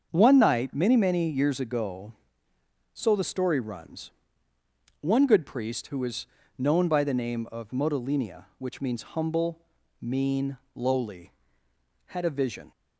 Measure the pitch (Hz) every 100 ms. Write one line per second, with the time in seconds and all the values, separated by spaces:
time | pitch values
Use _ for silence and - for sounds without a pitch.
0 | _ 170 233 277 190 120 131 139 196 254
1 | 190 180 165 139 143 135 120 120 104 92
2 | 107 - _ _ _ _ _ _ _ -
3 | 226 208 180 - 185 147 107 92 80 87
4 | - _ _ _ _ _ _ _ _ _
5 | 151 233 277 202 143 120 110 117 - 139
6 | 123 117 - _ _ - 131 165 180 151
7 | 143 127 120 117 113 117 110 127 151 143
8 | 123 143 107 85 - _ 127 - 135 120
9 | - 165 160 165 170 160 _ _ _ _
10 | 120 135 135 135 135 135 _ - 123 131
11 | 113 92 85 _ _ _ _ _ _ _
12 | _ 180 175 139 131 98 73 _ _